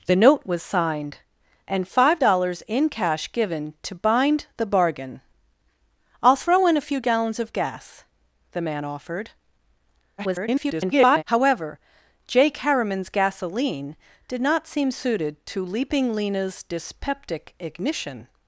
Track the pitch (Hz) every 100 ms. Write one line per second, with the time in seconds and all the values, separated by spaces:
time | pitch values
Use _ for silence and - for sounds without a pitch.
0 | - 185 226 302 - 175 - 190 165 151
1 | 147 - _ _ _ _ - 196 185 -
2 | 262 330 240 185 180 175 - 226 302 -
3 | 185 156 - 233 202 160 151 - - 180
4 | 214 233 277 302 - - 214 196 175 147
5 | 131 127 _ _ _ _ _ _ _ _
6 | _ _ 240 269 - 370 370 311 - 277
7 | 240 226 226 220 220 - 147 113 - -
8 | _ _ _ _ _ 175 165 147 147 143
9 | - 170 220 _ _ _ _ _ _ _
10 | _ - 196 180 226 262 285 165 185 277
11 | 254 311 - 233 269 233 156 151 _ _
12 | _ _ - 247 294 - 277 269 214 190
13 | 185 208 190 - 175 202 277 139 139 156
14 | _ _ - 247 269 311 - 302 277 240
15 | 254 214 151 151 - 196 180 214 269 285
16 | 254 214 208 196 190 - - 165 - -
17 | - 277 - 156 - _ 160 - 220 320
18 | - 123 127 _